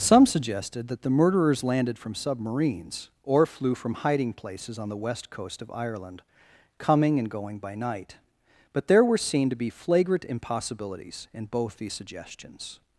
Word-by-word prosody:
Some 240 +5 +10
suggested 115 - -3
that 125 -1 -8
the 130 - 0
murderers 155 -2 +4
landed 125 -2 0
from 110 -1 -9
submarines, 120 - -3
or 140 +4 +5
flew 130 -5 -2
from 120 -1 -5
hiding 140 -4 0
places 100 +5 -11
on 105 -1 -7
the 105 - -7
West 115 +2 -6
Coast - - -10
of - - -12
Ireland, 105 -7 -8 0.6
coming 150 -1 +4
and 110 -3 -3
going 105 -1 -9
by 100 0 -10
night; 110 -4 -7 0.6
but 140 - -3
there 210 +5 +9
were 230 -2 +3
seen 135 -7 +1
to - - -2
be 120 -1 -4
flagrant 180 +7 +1
impossibilities 115 - -7
in 110 -1 -9
both 115 -1 -4
these 105 -2 -8
suggestions. - - -12
120 Hz, 165 wpm, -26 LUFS, 110-145 Hz, 0.6 s, Some